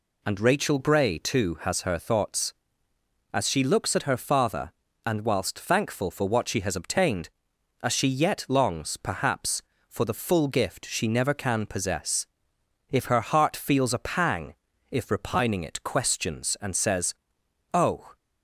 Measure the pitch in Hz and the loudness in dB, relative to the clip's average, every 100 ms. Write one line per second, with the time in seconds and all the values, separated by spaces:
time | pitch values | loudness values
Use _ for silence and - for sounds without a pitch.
0 | _ _ - 101 113 143 - 143 151 151 | _ _ -6 2 2 4 2 0 4 4
1 | 123 78 - 135 92 80 92 90 95 85 | 4 0 0 0 0 -2 -2 -2 -2 -2
2 | - 113 92 - - _ _ _ _ _ | 0 0 2 -2 -6 _ _ _ _ _
3 | _ _ _ 101 - 139 131 214 - 185 | _ _ _ -4 0 0 2 2 2 -2
4 | - 127 - 139 117 76 65 _ _ _ | 0 -2 2 2 2 -2 -8 _ _ _
5 | 113 107 113 98 - - - 190 196 - | -4 -2 2 0 0 -8 0 0 0 -4
6 | 90 - 98 120 - 117 95 90 - - | -6 -2 0 0 0 -2 -2 -4 -2 0
7 | 180 95 80 _ _ _ _ _ 123 - | 2 0 -8 _ _ _ _ _ -4 0
8 | 135 131 170 196 - 131 120 82 73 - | 0 2 0 0 0 2 2 0 -8 -8
9 | - 92 135 90 - - _ _ _ - | -6 -2 -2 -2 -4 -6 _ _ _ -4
10 | 113 107 - 175 143 131 98 - - - | -2 -2 2 2 4 2 0 -4 -10 -4
11 | 110 117 131 143 131 113 104 104 92 80 | 0 2 0 -2 -2 -2 -2 -4 -2 -2
12 | - - - _ _ _ _ _ _ 131 | -2 -4 -6 _ _ _ _ _ _ -2
13 | - 120 - 156 151 - - 139 127 120 | 2 0 2 2 2 0 0 2 2 -2
14 | - - 165 95 76 - _ _ _ 127 | -2 0 0 0 -6 -16 _ _ _ -6
15 | - 101 - - 120 98 80 - - 143 | -2 -4 0 0 0 0 -4 -8 -4 -2
16 | - - 92 69 - - 104 90 110 92 | 0 -2 -4 -4 -6 -4 -4 0 0 0
17 | 87 - _ _ _ _ _ 175 143 82 | -2 -6 _ _ _ _ _ 2 2 0
18 | - _ _ _ | -12 _ _ _